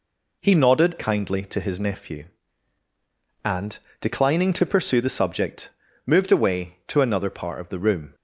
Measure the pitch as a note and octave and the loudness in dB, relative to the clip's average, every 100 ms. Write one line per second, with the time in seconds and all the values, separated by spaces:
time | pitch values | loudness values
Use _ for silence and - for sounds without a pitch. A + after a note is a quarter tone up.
0 | _ _ _ _ - F3+ B2+ C3 F3 - | _ _ _ _ 2 4 6 4 2 0
1 | - G#2+ G2+ F#2+ F#2+ G2+ G2 F#2 G2+ F#2+ | -2 -2 -2 -4 -2 -4 -4 -2 -4 -6
2 | - D2+ D#2 _ _ _ _ _ _ _ | -10 -12 -12 _ _ _ _ _ _ _
3 | _ _ _ _ G#2+ F#2 G#2 - _ _ | _ _ _ _ -4 -2 -4 -10 _ _
4 | - - C3+ E3 F#3 F3 F#3 F#3+ - B2 | -6 0 0 2 0 0 0 2 2 0
5 | B2+ - F#2 - F#2 - - _ _ _ | 0 0 -2 -2 -4 -4 -10 _ _ _
6 | - E3 F#3 F#3 G#2+ F2+ F2 _ - D3 | 0 0 4 2 2 0 -6 _ -2 0
7 | B2+ G2+ F#2+ - F2+ C#2+ F2 F#2 G2+ F2+ | 2 0 -2 -6 -8 -8 -8 -2 0 0
8 | D2 _ | -6 _